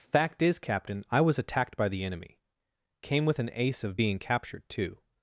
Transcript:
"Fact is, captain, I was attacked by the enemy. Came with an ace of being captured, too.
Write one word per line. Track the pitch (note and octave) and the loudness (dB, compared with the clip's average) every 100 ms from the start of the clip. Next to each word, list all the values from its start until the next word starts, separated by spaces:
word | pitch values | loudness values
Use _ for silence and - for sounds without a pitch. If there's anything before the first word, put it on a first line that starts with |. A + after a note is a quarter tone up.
"Fact | _ D3 D#3+ - | _ 2 2 2
is, | E3+ E3+ | 2 2
captain, | - G2 - G2+ - | -2 -2 -2 -8 0
I | B2 | 4
was | E3 C#3 | 4 2
attacked | - C3 B2 - | 0 -2 -2 0
by | G#2 | 0
the | F#2+ | 0
enemy. | F#2+ F2 - _ _ _ _ _ _ _ | -4 -6 -10 _ _ _ _ _ _ _
Came | - C#3+ | -2 0
with | D#3 D3 | 2 0
an | A2+ | -4
ace | A2+ B2+ C3 | -2 -2 -2
of | G#2+ | -4
being | F#2+ A2 F#2+ | 0 0 0
captured, | - A#2+ - - _ | -2 -2 -2 -16 _
too. | - F#2 - _ _ | -6 -4 -6 _ _